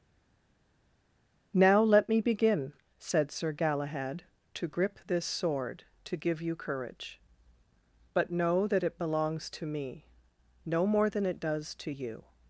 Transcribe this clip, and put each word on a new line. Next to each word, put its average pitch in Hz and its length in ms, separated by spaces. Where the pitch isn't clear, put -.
"Now 190 260
let 208 260
me 220 100
begin," 214 540
said 151 320
Sir 160 220
Galahad, 147 720
"to 175 120
grip 180 400
this 175 180
sword 139 600
to 180 120
give 160 240
you 165 140
courage; - 680
but - 160
know 175 360
that 190 160
it 170 140
belongs 156 540
to - 160
me 147 400
no 165 220
more 214 240
than 202 160
it 180 120
does 156 360
to - 160
you." 127 340